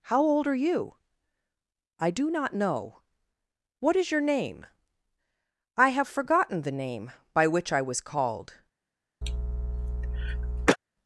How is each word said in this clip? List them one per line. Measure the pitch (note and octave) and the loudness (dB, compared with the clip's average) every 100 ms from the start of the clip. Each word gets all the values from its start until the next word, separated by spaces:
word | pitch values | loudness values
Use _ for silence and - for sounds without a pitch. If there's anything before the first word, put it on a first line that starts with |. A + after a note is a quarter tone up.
"How | - B3 | 2 2
old | D4+ D4 C#4+ | 4 4 2
are | |
you?" | C4 D4+ E4 G2+ _ _ _ _ _ _ _ _ _ _ _ | 0 0 0 -4 _ _ _ _ _ _ _ _ _ _ _
"I | E3+ | -2
do | F3+ D4+ | 0 -2
not | D#4+ C4+ | 0 -2
know." | G3+ G3+ B2+ G2+ - _ _ _ _ _ _ _ _ | 0 0 0 -4 -16 _ _ _ _ _ _ _ _
"What | C#4 | 2
is | F#4 F4 | 2 2
your | D#4 | 0
name?" | D4 C#4+ D3 D#2+ - _ _ _ _ _ _ _ _ _ _ - | 2 0 -2 -8 -18 _ _ _ _ _ _ _ _ _ _ 2
"I | C4 | 4
have | C4 C#4 | 4 -2
forgotten | - C4 E4 - F3 | -4 2 2 2 -2
the | C#3+ C3+ | -4 -4
name | C3 A#2 A2 - _ | -6 -8 -10 -16 _
by | D#3 D#3+ | 2 4
which | F3 E3+ | 2 0
I | D3 | -2
was | C3 B2 | -2 -6
called." | - D3+ B2+ G#2+ - - _ _ _ _ _ _ - - - - - - - - - - - - - - - - _ _ | -4 -2 -2 -2 -12 -20 _ _ _ _ _ _ -6 -4 -4 -4 -4 -4 -6 -6 -6 -6 -4 -4 -4 0 2 2 _ _